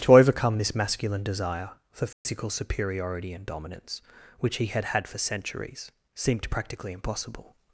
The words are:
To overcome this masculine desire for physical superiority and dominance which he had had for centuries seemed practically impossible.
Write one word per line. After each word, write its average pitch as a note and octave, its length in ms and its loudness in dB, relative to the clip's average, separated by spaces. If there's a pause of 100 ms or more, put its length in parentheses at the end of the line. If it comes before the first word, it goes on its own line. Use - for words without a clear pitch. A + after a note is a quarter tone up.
To B2+ 160 12
overcome B2+ 400 6
this G#2+ 180 0
masculine G2+ 500 -2
desire F#2+ 480 -4 (200)
for - 160 -4
physical - 420 -8
superiority F#2 840 -4
and F#2+ 120 -12
dominance E2 560 -10 (380)
which - 160 0
he A#2 120 0
had G#2+ 180 0
had - 240 -2
for - 80 -10
centuries - 760 -6 (240)
seemed - 340 0
practically - 440 -4
impossible. - 640 -8 (160)